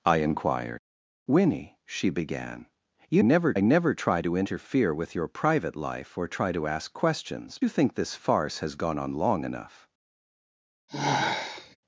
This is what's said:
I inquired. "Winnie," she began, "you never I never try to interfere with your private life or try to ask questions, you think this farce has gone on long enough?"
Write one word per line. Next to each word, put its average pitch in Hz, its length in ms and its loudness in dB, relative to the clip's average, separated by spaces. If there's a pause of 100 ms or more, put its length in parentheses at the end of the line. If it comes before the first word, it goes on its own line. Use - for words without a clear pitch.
I 82 140 4
inquired. 65 600 0 (480)
"Winnie," 156 580 2
she - 240 -2
began, 65 560 -6 (440)
"you 185 140 4
never 160 340 4
I 95 80 2
never 143 340 4
try 90 280 0
to 85 120 0
interfere 98 580 0
with 80 220 -4
your 82 140 -2
private 147 480 -2
life 69 420 -8
or 87 80 -2
try 95 240 -2
to 80 160 -2
ask 78 260 -6
questions, - 680 -4
you 247 60 2
think 143 260 2
this - 220 -4
farce 87 420 0
has 78 160 -4
gone 80 240 -2
on 69 160 -4
long 85 300 0
enough?" 62 440 -10 (2000)